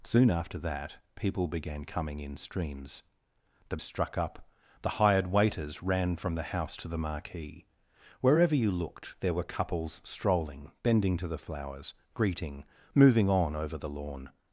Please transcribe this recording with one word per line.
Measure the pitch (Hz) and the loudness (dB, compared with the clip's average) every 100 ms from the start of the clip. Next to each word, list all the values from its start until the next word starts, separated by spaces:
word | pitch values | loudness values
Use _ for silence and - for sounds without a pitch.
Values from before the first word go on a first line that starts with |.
Soon | - 117 127 | 4 6 6
after | 85 82 80 | 4 -2 -6
that | 82 71 73 - _ | -4 -4 -8 -14 _
people | - 101 95 87 | -4 -4 0 -2
began | 82 78 76 | -2 -6 -8
coming | 73 87 78 73 | -6 -4 -4 -6
in | 71 | -8
streams. | 71 - 95 78 69 67 - _ _ _ _ _ _ _ | -10 -8 -6 -4 -6 -8 -10 _ _ _ _ _ _ _
The | 80 | -8
struck | - - 87 - | -8 -4 -2 -2
up; | 85 - - _ _ _ | -4 -6 -18 _ _ _
the | - - | -6 4
hired | 104 98 92 | 4 6 4
waiters | 101 107 - 76 73 | 4 2 0 -8 -6
ran | 92 92 90 85 | 0 2 2 0
from | 92 | -2
the | 82 78 | -4 -4
house | 90 80 - | -4 -4 -6
to | 82 | -6
the | 82 | -4
marquee. | 80 76 - 87 76 80 _ _ _ _ - _ | -4 -6 -8 -10 -10 -14 _ _ _ _ -20 _
Wherever | 127 156 170 | 2 4 4
you | 147 107 | 4 2
looked | 90 82 - - - | 2 -4 -8 -18 -4
there | 95 | -2
were | 85 82 - | -2 -4 -4
couples | 92 85 80 - | -2 -2 -4 -8
strolling, | - - 107 90 78 69 71 _ | -12 -2 2 2 0 -10 -16 _
bending | 120 113 98 90 | 2 4 4 0
to | 85 | -2
the | 80 | -6
flowers, | - 73 71 69 - - _ | -6 -8 -8 -10 -12 -14 _
greeting, | - 104 85 78 71 - _ _ | 0 0 0 -6 -8 -14 _ _
moving | 143 139 113 98 | 8 8 8 4
on | 95 80 78 | 4 2 -2
over | 78 78 | -4 -4
the | 76 | -6
lawn. | 73 73 69 67 _ _ | -6 -8 -8 -12 _ _